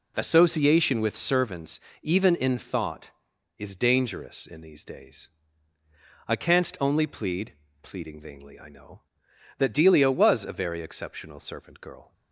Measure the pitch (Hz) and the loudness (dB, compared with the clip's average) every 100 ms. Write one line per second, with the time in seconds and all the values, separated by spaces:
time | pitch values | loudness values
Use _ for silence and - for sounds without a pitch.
0 | _ - - 165 175 156 143 160 - 117 | _ -6 4 6 6 4 4 4 2 0
1 | 110 - - 131 117 87 80 - - - | 0 -2 0 0 0 -4 -8 -10 -12 -12
2 | 151 180 185 170 131 123 - 120 95 78 | 0 2 4 2 0 0 -2 -2 -2 -6
3 | - _ _ _ _ _ 101 95 123 127 | -16 _ _ _ _ _ -10 0 2 2
4 | 127 87 65 - - 82 80 76 - 73 | 0 -6 -10 -10 -10 -12 -14 -14 -14 -14
5 | 67 - - _ _ _ _ _ _ _ | -16 -20 -20 _ _ _ _ _ _ _
6 | _ _ - 117 - 175 175 - 139 147 | _ _ -4 -2 2 2 2 0 0 2
7 | 156 - 101 90 104 _ _ _ - 92 | 0 -2 -2 -2 -6 _ _ _ -12 -10
8 | 80 76 76 69 69 69 76 69 71 95 | -8 -10 -14 -16 -18 -18 -20 -20 -20 -20
9 | _ _ _ _ - _ 131 131 180 175 | _ _ _ _ -20 _ 0 4 6 6
10 | 135 135 214 123 - 92 90 85 82 - | 4 6 4 4 -2 -4 -4 -4 -6 -8
11 | 85 - 80 76 - 76 - 76 - 65 | -10 -12 -16 -14 -12 -14 -14 -18 -16 -16
12 | - _ _ | -20 _ _